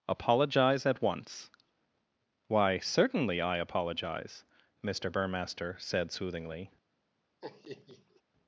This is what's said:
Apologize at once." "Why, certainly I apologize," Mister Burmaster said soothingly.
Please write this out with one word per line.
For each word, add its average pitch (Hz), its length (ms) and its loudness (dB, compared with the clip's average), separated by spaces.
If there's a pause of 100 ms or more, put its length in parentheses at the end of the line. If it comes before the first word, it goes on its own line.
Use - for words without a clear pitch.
Apologize 131 760 4
at 131 120 2
once." - 520 -2 (960)
"Why, 98 320 4
certainly 156 600 2
I 87 180 0
apologize," 85 880 -4 (360)
Mister 95 300 -4
Burmaster 90 720 -4
said 87 320 -2
soothingly. 85 580 -8 (1800)